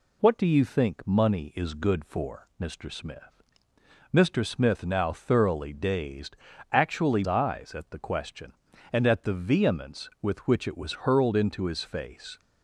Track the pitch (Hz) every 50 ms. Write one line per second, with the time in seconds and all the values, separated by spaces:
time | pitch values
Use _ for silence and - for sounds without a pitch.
0 | _ _ _ _ - 226 233 - 202 170 156 143 127 - - 143 127 104 80 -
1 | - - 95 104 110 110 101 87 73 76 _ 90 90 82 78 76 90 101 95 80
2 | 73 _ - 65 71 65 58 - - _ _ _ 87 80 - _ - 73 - -
3 | - 80 67 - - - _ _ _ _ _ _ _ _ _ _ _ _ - _
4 | _ _ - 170 185 - - 123 110 - - - 123 117 98 - - 87 95 95
5 | 90 82 85 - _ - 123 120 110 98 82 73 71 73 76 71 85 95 98 90
6 | 76 69 67 67 73 - - _ - - - - - _ - 127 156 - - -
7 | 170 147 120 104 98 92 90 110 139 123 - - - - - 78 78 _ - -
8 | - - 90 78 71 - _ - 71 67 - _ _ _ - - - - - 120
9 | 120 120 113 - _ 110 95 90 87 95 135 190 208 151 92 73 65 71 80 -
10 | - - _ _ - 101 98 - - - 123 - - - - - 92 - - -
11 | - 127 131 135 131 120 104 107 104 101 - - 95 87 80 - - - - 85
12 | 65 62 - - - - - _ _ _ _ _